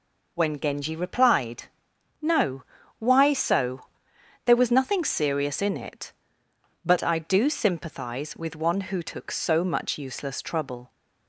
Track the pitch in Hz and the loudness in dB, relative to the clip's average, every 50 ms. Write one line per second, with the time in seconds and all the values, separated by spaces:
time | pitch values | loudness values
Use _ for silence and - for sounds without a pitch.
0 | _ _ _ _ _ _ _ 170 165 156 151 139 - 147 143 147 139 151 160 160 | _ _ _ _ _ _ _ 0 0 0 0 -2 -2 -2 -2 -2 -4 -6 -4 -4
1 | 180 175 - - 254 247 202 147 123 113 120 - - - _ _ _ _ _ _ | -4 -4 2 4 6 6 6 4 2 -4 -8 -10 -14 -20 _ _ _ _ _ _
2 | _ _ _ _ 302 311 339 302 196 139 131 135 - _ - - - _ _ _ | _ _ _ _ -2 0 2 2 2 0 -2 -8 -12 _ -20 -20 -20 _ _ _
3 | 220 240 254 262 277 294 285 - - - 196 147 127 123 127 127 - _ _ _ | 0 2 4 6 6 4 4 0 0 0 2 2 2 -2 -4 -8 -12 _ _ _
4 | _ _ _ _ _ _ _ _ _ - 240 233 247 226 240 254 262 - 403 381 | _ _ _ _ _ _ _ _ _ 4 6 6 6 4 4 2 2 2 0 0
5 | 330 - - - 156 143 139 143 143 143 143 - 196 208 180 131 110 - - _ | 0 -2 -2 0 0 0 0 0 -2 -2 -2 -2 -2 -2 -2 -4 -6 -10 -12 _
6 | - - _ _ _ _ _ _ _ _ _ _ _ _ _ _ _ 165 180 - | -16 -16 _ _ _ _ _ _ _ _ _ _ _ _ _ _ _ 2 2 2
7 | - 147 165 165 160 _ 190 190 240 294 - - - 196 175 165 - 160 _ - | 2 -2 -2 -2 0 _ 2 4 4 2 0 2 0 0 0 0 -6 -10 _ -8
8 | 127 120 120 131 151 - - - 165 160 - 151 160 165 175 196 185 - 196 175 | -6 -6 -4 -6 -6 -8 -8 -8 -8 -8 -4 0 0 0 0 0 -2 -2 -4 -4
9 | - - - 127 - - - - - - 160 165 180 185 156 - - - - - | -4 -6 -8 -10 -8 -8 -8 -6 0 2 2 2 2 0 -2 -2 -4 -4 -8 -6
10 | 143 131 - - - 139 131 - - - - 160 147 131 127 120 123 - _ _ | -8 -10 -8 -6 -8 -6 -6 -8 -8 -4 -4 -4 -4 -4 -8 -10 -12 -18 _ _
11 | _ _ _ _ _ | _ _ _ _ _